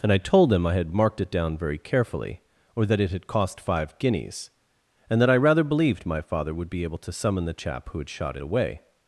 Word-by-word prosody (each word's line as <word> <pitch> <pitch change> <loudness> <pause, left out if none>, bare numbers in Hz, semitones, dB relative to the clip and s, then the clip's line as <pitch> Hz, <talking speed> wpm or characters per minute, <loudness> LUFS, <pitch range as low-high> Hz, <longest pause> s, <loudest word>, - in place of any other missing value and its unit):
And 105 - +3
I 100 - +6
told 180 - +6
him 90 -4 +3
I 85 - +1
had 85 -3 -1
marked 110 0 +2
it 95 - -4
down 80 -4 -2
very 75 -3 -4
carefully, - - -2 0.3
or 110 - +2
that 110 0 +2
it 100 -3 +1
had 95 -3 -7
cost - - -2
five - - -3
guineas, - - -2 0.6
and 115 +1 +3
that 125 - +7
I 130 - +7
rather 155 +5 +6
believed 150 -6 +1
my 80 -3 -3
father 80 -1 -4
would 85 +1 -7
be 90 -1 -5
able 85 0 -6
to - - -11
summon 95 -1 -2
the 85 - -4
chap - - -8
who - - -8
had - - -9
shot 70 0 -6
it 70 - -10
away. 70 - -2
95 Hz, 245 wpm, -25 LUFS, 85-110 Hz, 0.6 s, that